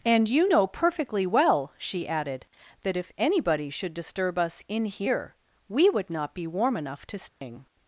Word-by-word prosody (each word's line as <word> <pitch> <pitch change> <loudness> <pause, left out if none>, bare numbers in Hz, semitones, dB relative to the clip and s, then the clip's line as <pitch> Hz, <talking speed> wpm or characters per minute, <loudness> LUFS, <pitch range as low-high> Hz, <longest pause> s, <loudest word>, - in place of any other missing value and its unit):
And 230 -1 +5
you 310 - +4
know 200 - +6
perfectly 270 - 0
well," 145 -5 +4
she 180 -3 -4
added, 145 -5 -4 0.4
"that 190 -2 -1
if 180 0 -5
anybody 170 - +1
should 165 +4 -5
disturb 180 +2 -3
us 170 -1 -1
in 220 +2 -1
here, 200 -1 -3 0.3
we 290 - +5
would 195 - -1
not 155 -3 -4
be 175 -3 -6
warm 225 +9 0
enough 140 -3 -8
to 200 - -7
sting. 130 -7 -13
185 Hz, 175 wpm, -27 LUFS, 160-225 Hz, 0.4 s, know